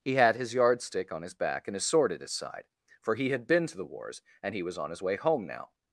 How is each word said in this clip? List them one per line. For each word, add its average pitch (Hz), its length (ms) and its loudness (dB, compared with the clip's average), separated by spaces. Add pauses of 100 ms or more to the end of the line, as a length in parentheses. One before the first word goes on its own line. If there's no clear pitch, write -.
He 131 120 -2
had 117 200 8
his 120 180 -6
yardstick 120 580 2
on 82 100 -8
his 90 140 -12
back 73 320 -2
and 104 80 -6
his 95 80 -4
sword 143 280 4
at 73 100 -6
his 69 100 -12
side, - 340 -8 (360)
for 113 140 0
he 131 140 -2
had 127 180 -2
been 170 200 4
to - 100 -10
the 92 80 -6
wars, 58 380 -12 (200)
and 101 120 -4
he 98 80 -4
was 87 160 -6
on 76 120 -4
his 85 120 -10
way 98 160 0
home 147 280 0
now. 62 260 -12 (220)